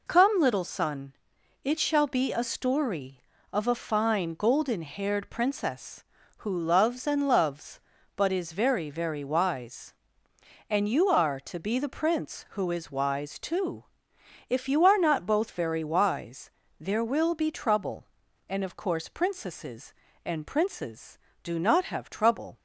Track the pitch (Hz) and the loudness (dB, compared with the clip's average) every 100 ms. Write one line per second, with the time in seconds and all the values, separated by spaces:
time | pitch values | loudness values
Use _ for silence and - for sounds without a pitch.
0 | - 349 392 403 277 208 175 - 160 143 | 4 6 6 6 4 2 -2 -2 -2 -2
1 | 139 _ _ _ _ _ 269 320 - 311 | -10 _ _ _ _ _ -4 -2 2 2
2 | 294 254 262 - 247 - 254 277 277 165 | 2 0 0 -2 -4 -2 0 0 0 -4
3 | 131 139 _ _ _ 202 214 240 - 214 | -8 -16 _ _ _ -2 0 -2 0 0
4 | 226 208 170 160 220 285 294 196 151 - | 2 0 -2 0 2 2 0 -4 -4 -6
5 | 196 202 202 - 247 - 165 127 - - | -2 -2 -4 -2 -2 0 -6 -6 -14 -18
6 | _ _ _ _ 214 180 165 175 220 247 | _ _ _ _ -4 -2 4 4 4 0
7 | 294 294 277 226 156 139 - - _ _ | -2 0 4 4 2 -2 -18 -20 _ _
8 | _ - 196 185 170 165 247 233 151 147 | _ -2 0 0 -4 0 0 0 -2 -4
9 | 170 147 139 156 185 135 120 - - _ | -4 -4 0 0 2 -2 -8 -14 -20 _
10 | _ _ _ _ - - _ 208 208 247 | _ _ _ _ -20 -20 _ 0 2 2
11 | 392 233 156 139 - 170 190 247 269 - | 4 4 2 -2 -6 -6 -2 -2 -2 -2
12 | 311 320 147 - - - 180 175 - 135 | 0 0 -4 -12 -10 -4 -2 -2 -4 -2
13 | 139 139 147 - - 349 339 113 _ _ | 0 0 -4 -10 -4 -2 -2 -6 _ _
14 | _ _ - - _ 254 - 285 359 415 | _ _ -20 -20 _ -4 0 4 6 6
15 | 330 285 180 208 220 - 165 160 156 165 | 4 2 2 0 0 -2 -2 0 0 2
16 | 196 139 127 131 - _ _ _ 160 214 | 2 0 -6 -16 -20 _ _ _ -4 -2
17 | 226 285 330 320 311 - 247 214 165 101 | 0 2 0 0 -2 -2 2 2 0 -8
18 | - _ _ _ - 196 190 - 196 160 | -14 _ _ _ -6 -4 -4 -4 -2 -2
19 | - - 370 392 185 - 143 117 - _ | -4 -2 -2 -2 -10 -8 -10 -10 -14 _
20 | _ _ - 160 151 285 381 - 127 110 | _ _ -6 -6 -2 -2 -2 -2 -10 -10
21 | - - _ _ - 170 185 330 - 160 | -20 -20 _ _ -6 0 4 2 2 -8
22 | - - 220 214 202 - | -8 2 2 2 -10 -14